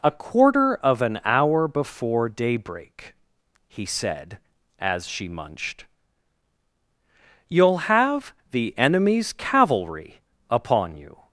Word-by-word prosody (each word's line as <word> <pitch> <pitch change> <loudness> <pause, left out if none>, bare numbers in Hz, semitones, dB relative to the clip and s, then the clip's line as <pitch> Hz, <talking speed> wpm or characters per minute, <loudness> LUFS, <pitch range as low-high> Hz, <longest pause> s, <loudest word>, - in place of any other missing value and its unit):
A 150 - +4
quarter 270 - +3
of 130 -2 +1
an 115 -2 -1
hour 150 +8 +3
before 115 -5 -3
daybreak," 115 0 -7 0.5
he - - -11
said - - -6 0.4
as 90 -2 -3
she 95 +1 -7
munched," 80 -2 -10 1.6
you'll 185 +1 +4
have 260 +8 +1 0.2
the 120 -3 -3
enemy's 195 - +2
cavalry 90 - 0 0.3
upon 80 -3 -1
you. 70 -1 -21
130 Hz, 100 wpm, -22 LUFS, -, 1.6 s, A